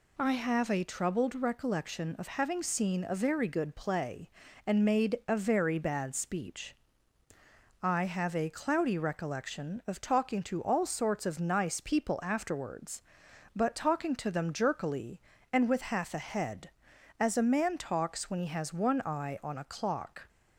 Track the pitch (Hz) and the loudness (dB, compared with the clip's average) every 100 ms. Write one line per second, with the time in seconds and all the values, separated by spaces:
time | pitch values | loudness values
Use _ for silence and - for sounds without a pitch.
0 | _ - 269 254 240 240 226 190 180 - | _ 0 2 2 2 2 4 0 0 0
1 | 185 196 254 254 254 233 262 175 - - | 2 4 2 2 -2 0 0 0 -2 -4
2 | 165 - 175 - 277 359 - - 202 185 | -4 -4 -6 -2 0 0 -2 0 0 0
3 | 185 190 254 311 208 165 151 - - 185 | -2 0 0 2 0 0 -2 -4 0 0
4 | 127 - - - - - - 208 208 214 | 0 -8 -14 -18 -20 -8 2 4 6 4
5 | 220 240 - 220 202 214 165 160 156 143 | 2 0 0 0 4 4 4 2 0 -2
6 | 135 - - 180 104 - - - _ _ | -2 -4 -4 -6 -6 -12 -14 -16 _ _
7 | _ _ _ - - - _ _ 185 175 | _ _ _ -20 -20 -20 _ _ 0 2
8 | 185 180 175 165 156 - - 311 311 180 | 0 0 0 0 -2 -4 0 2 4 2
9 | 156 147 156 135 - - 147 208 - 185 | 0 -2 -4 -4 -6 -8 -6 -6 -6 -8
10 | - 254 262 202 - 180 196 277 370 - | 2 2 2 -4 -2 -4 2 2 2 0
11 | 220 208 185 156 170 190 180 - - 302 | 0 0 -2 -2 0 0 0 -4 0 0
12 | - 156 180 220 - 147 127 - - - | 0 -4 -2 -4 -2 -4 -4 -10 -12 -14
13 | _ - - - - 202 226 - 302 320 | _ -20 -20 -20 -12 0 0 2 2 2
14 | 330 254 208 175 165 147 240 302 165 143 | 0 -2 0 0 0 2 2 2 -2 -4
15 | 113 185 - - _ 254 240 254 - 202 | -6 -12 -18 -20 _ 2 4 2 0 -2
16 | 175 156 - 214 135 101 - _ - - | -2 -6 -4 -2 -2 -4 -14 _ -20 -20
17 | - - 226 233 233 277 339 349 - 165 | -20 0 2 4 4 4 2 0 0 0
18 | 165 - - 180 175 165 151 170 226 269 | 0 -4 -4 -4 -2 -4 -4 0 2 2
19 | - 147 143 139 147 135 143 - 208 143 | 0 -2 -4 -6 -6 -8 -8 -4 -2 -2
20 | - - - _ _ | -6 -14 -20 _ _